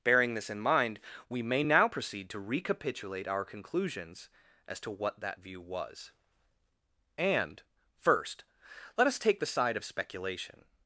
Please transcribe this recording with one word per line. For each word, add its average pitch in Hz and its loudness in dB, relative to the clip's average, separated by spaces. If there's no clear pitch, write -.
Bearing 123 6
this 110 -6
in 107 -6
mind 117 2
we 123 -2
may 127 2
now 156 6
proceed 107 -6
to 104 -8
recapitulate 104 -4
our 98 -2
conclusions 104 -6
as 92 -8
to - -8
what 101 -4
that 98 -6
view 92 -12
was. 87 -8
And, 143 0
first, - 2
let 247 6
us 262 0
take 208 4
the 147 0
side 120 2
of 98 -4
speculation. - -6